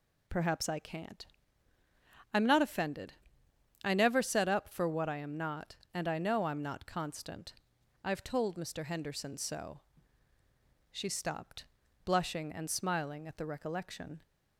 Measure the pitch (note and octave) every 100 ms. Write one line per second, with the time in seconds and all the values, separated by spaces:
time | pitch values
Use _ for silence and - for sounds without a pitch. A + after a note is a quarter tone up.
0 | _ _ _ F3+ E3+ D#3+ - D#3 - D#3+
1 | - - - _ _ _ _ _ _ _
2 | _ - - G#3 A3 D4 D4 - D#3+ C#3+
3 | F#2+ - - _ _ _ _ _ G3 F#3+
4 | A#3 B3+ B3 A3 F#3 G3 - - E3+ D#3
5 | D#3 D3 D3 D3+ D#3+ D3+ - - - F3+
6 | E3 D#3+ F3+ A3+ E3 D3 C#3+ - - F3+
7 | D3+ - - - - - _ _ _ _
8 | F#3+ G3 - B3+ A3 F3 E3 - D3 E3
9 | D3 C#3+ C#3 C#3+ - D3+ D#2 - _ -
10 | _ _ _ _ _ _ _ _ _ -
11 | G3 - E3+ D#3 - - - _ _ _
12 | - F3+ E3+ E3+ D#3 D#3+ D#3+ - F#3 F3
13 | C#3+ D3 D#3+ - D#3 D3 D#3 E3+ F3+ -
14 | - D#3 _ _ _